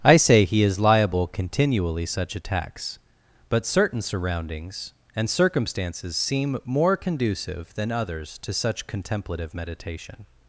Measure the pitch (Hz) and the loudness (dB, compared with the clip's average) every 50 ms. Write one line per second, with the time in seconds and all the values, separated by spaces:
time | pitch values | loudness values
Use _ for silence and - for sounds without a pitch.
0 | - 139 160 165 - - 123 107 101 85 110 107 104 101 95 92 107 107 110 110 | 8 8 8 8 8 8 8 8 8 6 4 4 4 4 2 4 6 6 8 6
1 | 107 95 87 90 90 85 - - 95 87 - - 143 143 131 104 87 85 80 85 | 6 4 2 0 0 0 -2 -6 -6 -2 0 0 2 2 2 2 2 0 0 -2
2 | 85 82 - 95 90 - - 95 - - 101 87 - - - - - - - - | -4 -4 -4 -4 -6 -4 -6 -10 -6 -4 -4 -4 -4 -6 -14 -12 -12 -12 -14 -14
3 | _ _ _ _ _ _ _ _ _ _ 117 117 - - - 185 208 - - 117 | _ _ _ _ _ _ _ _ _ _ -2 -2 0 0 2 2 2 2 0 -6
4 | 101 - - 95 87 90 87 85 82 78 78 78 80 92 95 - - - _ _ | -4 -4 -4 -4 -2 -2 -2 -2 -4 -6 -8 -8 -8 -10 -12 -14 -14 -16 _ _
5 | _ _ _ 110 113 110 - - 180 180 - 143 117 - - - - 87 82 - | _ _ _ -4 -4 -2 2 2 2 2 2 -2 -2 -2 -4 -4 -4 -4 -6 -8
6 | - 90 85 - - - 139 135 139 143 135 - _ 127 127 143 160 185 196 185 | -10 -8 -6 -6 -4 -2 -2 -2 -2 -2 -4 -6 _ -4 -2 0 2 2 0 0
7 | - 190 170 131 123 110 98 - - - 80 82 82 _ - - 107 113 117 117 | -2 -6 -2 0 0 -2 -2 -4 -6 -8 -8 -10 -10 _ -6 -6 -4 -2 -2 -4
8 | 110 90 82 80 78 - - - - - 98 - - 117 110 - - - - 101 | -4 -4 -6 -8 -8 -12 -14 -12 -10 -8 -6 -4 -2 -4 -4 -4 -8 -8 -8 -8
9 | - - 110 104 - - 87 80 82 76 - 87 85 82 82 - - 90 82 78 | -6 -4 -6 -6 -4 -6 -6 -6 -6 -8 -8 -8 -8 -8 -10 -10 -10 -10 -10 -10
10 | - - - - 101 _ _ _ _ | -12 -16 -18 -18 -20 _ _ _ _